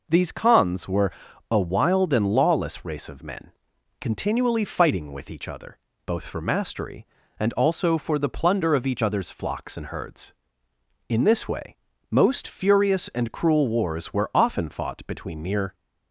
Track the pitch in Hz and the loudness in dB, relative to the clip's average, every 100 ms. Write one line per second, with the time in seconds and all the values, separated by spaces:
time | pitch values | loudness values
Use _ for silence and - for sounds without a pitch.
0 | _ 170 185 - 233 220 92 92 - 95 | _ 2 2 0 4 6 4 -2 0 2
1 | 98 - - - _ 110 90 95 143 190 | 2 -2 -20 -20 _ 0 2 0 2 2
2 | 180 127 98 117 160 147 76 - 85 76 | 2 2 2 4 4 2 -2 -6 -8 -8
3 | - 69 76 55 - _ _ _ _ _ | -10 -12 -12 -12 -16 _ _ _ _ _
4 | 120 110 202 233 247 233 214 - 170 95 | -4 -2 0 0 2 0 -2 2 2 2
5 | 76 69 - 78 - 67 50 - _ _ | -4 -10 -10 -10 -10 -10 -12 -18 _ _
6 | - 87 - - 85 160 190 - 64 52 | -4 -4 -4 -4 -2 -2 -4 -6 -8 -10
7 | - _ _ _ 113 - 135 - 175 165 | -16 _ _ _ -2 2 2 2 0 0
8 | - 147 135 - 170 196 170 143 131 127 | 0 0 0 0 2 2 2 2 0 0
9 | 107 101 92 - 80 - - - 78 - | 0 0 -4 -6 -6 -4 -6 -8 -6 -8
10 | 57 - - _ _ _ _ _ _ _ | -8 -10 -12 _ _ _ _ _ _ _
11 | _ 113 165 226 - 71 - - _ _ | _ 2 4 2 0 -6 -8 -20 _ _
12 | _ 117 196 262 - - 190 202 202 190 | _ 4 4 2 -8 -2 2 4 4 0
13 | - - 117 - 165 156 131 113 90 80 | -2 -4 -4 0 2 4 2 0 0 -2
14 | - 101 107 151 226 - 80 - 71 67 | -2 -2 0 2 0 0 -4 -4 -6 -8
15 | - 87 90 80 85 104 98 _ _ _ | -10 -8 -8 -6 -2 -2 -2 _ _ _
16 | _ | _